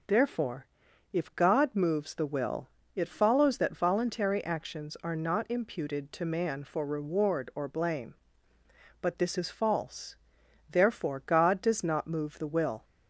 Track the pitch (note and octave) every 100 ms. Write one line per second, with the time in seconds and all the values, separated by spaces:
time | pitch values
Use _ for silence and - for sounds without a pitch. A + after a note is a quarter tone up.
0 | - G#3 C#4 - C3+ B2+ - _ _ _
1 | _ F#3 - - F3 A#3 C#4+ G#3 F3 D#3
2 | D3+ - D3 C#3+ A2+ - C3 _ _ -
3 | E3 - G#3+ C4 D4 A#3+ F3 D#3+ F3 G3+
4 | A#3+ - G3 G3+ - E3 - D#3 D3+ -
5 | E3+ D#3+ E3 F#3 - A#3+ A3 - D3 C#3+
6 | C#3 - E3 D#3+ F3 C#3 C#3+ D#3+ C#3+ D3
7 | D3 F#3 G#3 D#3 B2 - C#3 D#3+ E3+ D#3
8 | A#2 - _ _ _ _ _ _ - _
9 | F3+ - F3 - F3 - A3 F3+ G#2+ -
10 | - - _ _ _ _ _ F3+ G3+ -
11 | D#3 C3+ - D#3+ E3+ G3 A3+ A3 E3+ D#3
12 | D#3+ D#3+ D3+ - D3+ D#3+ D3+ A2 _ _